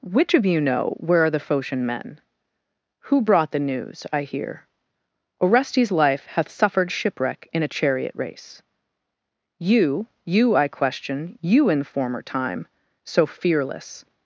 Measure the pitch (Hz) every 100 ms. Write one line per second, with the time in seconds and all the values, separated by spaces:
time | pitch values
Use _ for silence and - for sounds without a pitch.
0 | 185 202 359 320 196 165 143 127 - -
1 | 160 175 160 151 - 143 131 131 123 120
2 | - 147 _ _ _ _ _ _ _ _
3 | - 277 214 185 156 147 139 131 - -
4 | - 147 143 139 - - _ _ _ _
5 | _ _ _ _ 180 240 277 - 233 165
6 | 147 139 - - 156 - 202 - 180 -
7 | 214 - 131 - - 165 151 - 147 131
8 | 131 - 131 - - - _ _ _ _
9 | _ _ _ _ _ _ 170 233 156 147
10 | 226 _ - 190 247 156 143 - 131 -
11 | - 139 165 - 165 254 262 147 143 139
12 | 123 123 - 131 127 92 - _ _ _
13 | - - 156 - 175 156 135 - - -
14 | _ _